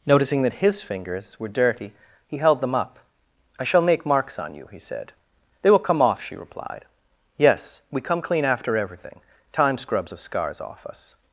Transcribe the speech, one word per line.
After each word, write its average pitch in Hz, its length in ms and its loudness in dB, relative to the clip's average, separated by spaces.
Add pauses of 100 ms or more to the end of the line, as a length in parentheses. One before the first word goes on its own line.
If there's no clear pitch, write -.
Noticing 139 360 4
that 127 120 0
his 202 280 0
fingers 95 580 -8
were 110 80 -8
dirty, 110 460 0 (340)
he 151 100 -8
held 147 240 4
them 127 120 -2
up. - 260 -4 (600)
"I 135 40 -6
shall 175 180 4
make 170 240 2
marks 139 340 0
on 80 160 -10
you," 69 160 -16
he 92 80 -16
said. - 340 -10 (480)
"They 196 80 4
will 202 100 6
come 160 220 2
off," 113 220 2
she - 120 -12
replied. - 500 -12 (520)
"Yes, - 440 4 (100)
we 135 100 -4
come 170 200 -4
clean 160 240 0
after 123 300 0
everything. 95 460 -6 (300)
Time 135 260 2
scrubs 98 360 -4
of 87 80 -12
scars 78 400 -6
off - 260 -14
us." - 300 -16 (160)